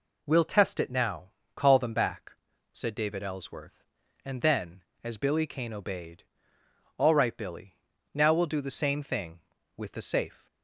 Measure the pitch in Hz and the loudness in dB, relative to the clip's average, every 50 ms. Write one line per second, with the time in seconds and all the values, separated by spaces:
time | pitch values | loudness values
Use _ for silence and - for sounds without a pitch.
0 | _ _ _ _ _ 143 156 170 160 - - 208 196 - - - 135 - 123 127 | _ _ _ _ _ 4 4 4 4 6 6 4 4 4 2 -2 -2 -2 0 0
1 | 120 107 90 76 90 - _ _ _ _ _ - - 139 135 131 127 113 113 117 | 0 0 -2 -8 -12 -18 _ _ _ _ _ 2 6 6 6 6 4 0 0 0
2 | 107 90 78 - _ - - _ _ _ _ _ _ _ _ - - 117 107 - | 0 0 -2 -6 _ -20 -20 _ _ _ _ _ _ _ _ -4 -4 -2 -2 -2
3 | 110 104 98 98 101 98 95 95 - - - 78 78 80 _ _ _ _ _ _ | -4 -2 -2 -4 -6 -4 -6 -6 -8 -10 -12 -12 -14 -14 _ _ _ _ _ _
4 | _ _ _ _ _ 135 131 123 135 156 143 110 90 85 87 95 _ _ _ _ | _ _ _ _ _ -8 -6 0 0 2 2 0 -2 -6 -12 -20 _ _ _ _
5 | - 120 113 104 - 139 151 160 160 151 - 135 123 113 110 104 95 104 95 90 | -8 -8 -6 -2 0 0 2 0 -2 -2 -6 -8 -8 -6 -8 -6 -6 -6 -6 -6
6 | 85 82 85 - _ _ _ _ _ _ _ _ _ _ _ _ _ _ _ - | -8 -12 -16 -18 _ _ _ _ _ _ _ _ _ _ _ _ _ _ _ 2
7 | 135 156 160 151 127 120 - - 107 92 85 87 92 95 _ _ _ _ _ _ | 2 4 4 4 2 2 -2 -4 -8 -6 -6 -10 -14 -16 _ _ _ _ _ _
8 | _ _ _ 143 151 156 160 165 175 147 156 147 135 139 - - 151 143 139 147 | _ _ _ 2 2 4 4 2 2 0 0 -2 -2 -2 -2 -2 0 0 -2 -2
9 | 139 - 139 110 90 82 82 82 _ _ _ _ _ _ _ - 110 101 - 113 | -4 -4 -4 -4 -4 -8 -14 -18 _ _ _ _ _ _ _ -10 -10 -8 -6 -6
10 | - - - 143 95 80 - - _ _ _ _ | -4 -2 0 -2 -2 -2 -10 -20 _ _ _ _